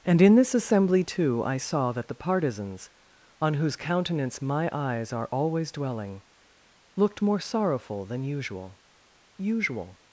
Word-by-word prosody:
And 175 -2 +5
in 195 +3 +10
this 255 +2 +6
assembly, 195 -5 +4
too, 135 -10 0
I 135 +2 -2
saw 130 -2 -1
that 120 -1 -6
the - - -8
partisans, 120 - -3 0.5
on 155 -1 +1
whose 150 -1 0
countenance 165 -5 -2
my 145 +4 -1
eyes 125 -5 -4
are 115 -1 -4
always 160 +4 -2
dwelling, 110 -10 -7 0.7
looked 205 +1 +1
more 205 0 +2
sorrowful 135 - -2
than 125 +5 -6
usual 100 -9 -7 0.6
usual. 140 - -3
145 Hz, 140 wpm, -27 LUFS, 120-180 Hz, 0.7 s, in